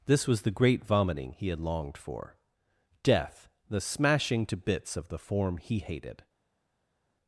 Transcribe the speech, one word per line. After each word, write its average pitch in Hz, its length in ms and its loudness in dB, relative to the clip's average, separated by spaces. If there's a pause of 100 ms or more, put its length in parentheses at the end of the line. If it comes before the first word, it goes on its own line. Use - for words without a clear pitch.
This 139 220 2
was 120 140 2
the 110 100 0
great 123 320 4
vomiting 82 500 2
he 98 160 -4
had 82 100 -2
longed 80 380 -4
for: - 400 -10 (640)
death, - 460 0 (200)
the 104 120 -2
smashing 143 640 0
to 104 100 -4
bits - 400 -4
of 80 100 -8
the 82 120 -8
form 95 380 -2
he 107 220 -4
hated! 67 440 -10 (1040)